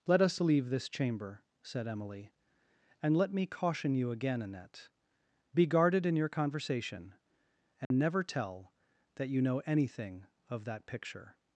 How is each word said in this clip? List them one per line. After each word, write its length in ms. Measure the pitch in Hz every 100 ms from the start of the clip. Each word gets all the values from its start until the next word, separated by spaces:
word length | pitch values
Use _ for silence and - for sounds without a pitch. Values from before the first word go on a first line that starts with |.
| -
"Let 140 | 180
us 200 | 190 -
leave 300 | 170 147 123
this 180 | 131 -
chamber," 540 | - 131 113 101 101 _ _
said 240 | - 127
Emily: 460 | 113 107 104 101 101 _ _ _ _ _ _ _
"and 120 | 151
let 160 | 156 196
me 140 | 196
caution 480 | 185 - 180 156 147
you 160 | 131 123
again, 320 | 113 131 123
Annette; 480 | 101 95 87 - - _ _ _ _ _ _
be 140 | 147 165
guarded 400 | 165 175 190 175
in 80 |
your 140 | 160 156
conversation, 840 | - 143 147 - 127 - 95 87 - _ _ _ _ _ _
and 200 | - 127
never 240 | 156 185
tell, 500 | 180 139 101 92 98 _ _ _ _ -
that 120 | 135
you 140 | 135
know 160 | 131 131
anything 680 | 160 151 131 - 101 92 95 _ _
of 160 | 120
that 220 | 107 110 -
picture." 480 | 120 - - - _ _